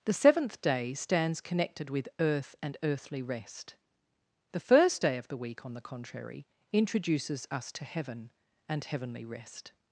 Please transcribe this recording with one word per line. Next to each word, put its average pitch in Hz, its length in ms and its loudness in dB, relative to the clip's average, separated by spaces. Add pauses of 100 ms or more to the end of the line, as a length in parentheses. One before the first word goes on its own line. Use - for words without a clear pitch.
The 214 80 2
seventh 285 480 6
day 127 340 0
stands 165 460 0
connected 165 500 -2
with 135 180 -2 (100)
earth 151 400 0
and 143 220 -6
earthly 143 400 -2
rest: 120 540 -8 (760)
the 175 80 -4
first 311 440 6
day 135 180 2
of 120 80 -10
the 143 100 -8
week, 120 300 -8
on 120 80 -8
the 120 60 -8
contrary, 120 680 -10 (260)
introduces 175 800 0
us 131 220 -6
to - 120 -10
heaven 120 460 -6 (380)
and 151 160 -4
heavenly 120 400 -6
rest. 117 480 -14 (200)